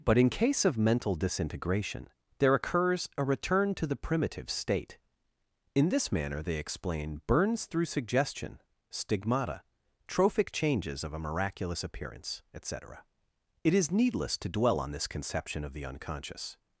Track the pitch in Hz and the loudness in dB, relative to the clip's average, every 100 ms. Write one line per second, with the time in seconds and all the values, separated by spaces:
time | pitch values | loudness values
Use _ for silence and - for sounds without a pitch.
0 | - 113 127 - 247 277 180 113 110 120 | 6 6 6 4 2 4 2 4 4 4
1 | 107 85 92 - 80 73 85 98 101 - | 2 0 0 0 -2 -2 0 0 -2 -8
2 | - _ _ _ 135 135 - 175 180 180 | -10 _ _ _ 4 4 2 2 2 0
3 | - - 135 135 - 185 202 196 151 135 | -4 -2 0 0 2 2 2 0 -2 -2
4 | - 160 143 - - - - 95 - - | 0 2 0 -2 -6 -6 0 0 -2 -18
5 | _ _ _ _ _ _ _ 139 160 269 | _ _ _ _ _ _ _ 2 4 2
6 | - 85 71 71 78 78 - - 90 80 | 0 -2 -2 -4 -2 -4 -4 -6 -4 -2
7 | 76 76 - 131 208 233 - 165 165 - | -4 -6 0 2 2 0 -4 -2 -2 -2
8 | 113 123 143 - - 107 _ _ _ - | 0 0 0 -4 -10 -12 _ _ _ -12
9 | - 101 110 127 123 - _ _ _ _ | -2 -2 0 0 -2 -6 _ _ _ _
10 | - - 196 - 190 - 156 123 76 69 | -4 4 4 4 -2 0 0 0 -2 -6
11 | 78 78 78 80 98 - 90 85 85 - | -6 -6 -4 -2 -2 -4 -4 -4 -6 -8
12 | - - - - _ - - - - - | -10 -10 -12 -14 _ -14 -10 -10 -10 -18
13 | _ _ _ _ _ _ 160 190 151 190 | _ _ _ _ _ _ 2 2 2 2
14 | 247 120 71 - 95 104 120 82 67 71 | 2 0 -4 -4 -4 2 2 2 -2 -6
15 | - 78 71 82 - 80 73 71 67 65 | -6 -6 -4 -6 -4 -6 -6 -8 -8 -8
16 | - 73 - - - - _ _ | -8 -8 -8 -12 -12 -14 _ _